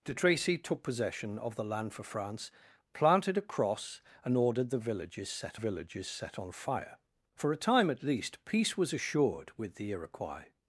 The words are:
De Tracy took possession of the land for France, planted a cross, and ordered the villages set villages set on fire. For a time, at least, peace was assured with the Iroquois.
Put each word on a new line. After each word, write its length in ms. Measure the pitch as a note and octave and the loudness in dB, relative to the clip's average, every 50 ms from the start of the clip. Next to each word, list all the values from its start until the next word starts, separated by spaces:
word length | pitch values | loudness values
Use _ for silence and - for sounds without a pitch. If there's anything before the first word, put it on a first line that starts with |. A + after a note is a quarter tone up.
| _ | _
De 100 | - C3 | -6 -2
Tracy 440 | - - F3+ E3+ - - - F3 | 4 6 6 6 6 2 0 0
took 240 | D#3+ - - E3 C3+ | 0 0 -2 -2 -2
possession 560 | - - B2+ A#2 A2+ F#2 - - - G#2+ G2+ | 0 -4 -2 0 -2 -2 -2 -4 -6 -6 -6
of 180 | G#2+ A#2 A#2+ A2 | -4 -6 -4 -4
the 80 | - A2 | -4 -4
land 300 | G#2 G#2+ G#2+ A2 G#2+ - | -2 -2 -2 -4 -4 -6
for 100 | - A2+ | -10 -12
France, 480 | - - G#2+ G2 G2+ G#2+ A#2 - - _ - - - - _ _ _ _ | -6 -6 -6 -4 -4 -6 -8 -10 -14 _ -20 -20 -20 -20 _ _ _ _
planted 440 | - D3+ D#3 F3 G3 G3 G3 F#3 | 4 6 6 6 6 4 2 0
a 40 | G3+ | 0
cross, 600 | G3 - - - A#2 G2 G#2+ - - - - - _ - - - - | -2 -2 0 2 2 2 2 -2 -4 -12 -12 -16 _ -20 -20 -8 0
and 120 | B2+ B2 | 2 4
ordered 340 | B2 A#2+ B2 A2+ B2 B2+ A#2+ | 6 4 4 4 2 0 0
the 100 | C3+ B2 | -2 -2
villages 500 | A2 A#2 A2 F#2 E2 F2+ - G#2 G2 - | 0 -2 -2 -2 -4 -8 -8 -8 -8 -8
set 300 | - - - F2 - | -8 -8 -8 -10 -8
villages 520 | - A2 A2 F#2+ E2 D#2+ F#2 - G2+ F#2 | -4 -2 -2 -2 -4 -8 -8 -8 -8 -8
set 320 | - - - - - - | -8 -8 -8 -8 -8 -8
on 140 | - F#2+ F2+ | -8 -8 -8
fire. 460 | - - - - C3 F#2+ - - - _ _ _ _ _ _ _ _ | -10 -8 -4 -4 -2 -2 -4 -8 -16 _ _ _ _ _ _ _ _
For 160 | - - D3 | -2 0 0
a 60 | D3+ | 0
time, 320 | D3+ - A3 B3 B3+ G#3 D#3+ | 0 2 4 6 6 6 6
at 120 | C3 - | 2 0
least, 420 | - C#3+ C#3+ G#2 - - - - _ | 0 0 0 0 -2 -6 -10 -12 _
peace 340 | - - A3 A3 - - | 0 2 2 2 2 2
was 160 | - F3+ C3+ E3 | 0 0 0 0
assured 580 | - - - - D3+ C#3+ A#2 F2 - - - - | -4 -4 0 4 4 4 4 2 -2 -10 -14 -10
with 180 | - A2 G2 - | -8 -8 -8 -6
the 140 | - G#2 G#2 | -8 -4 -4
Iroquois. 580 | G2+ F2 D#2+ - - - G2 D#2 C#2+ D2+ - - _ _ _ | -4 -4 -6 -10 -8 -8 -8 -8 -8 -10 -14 -20 _ _ _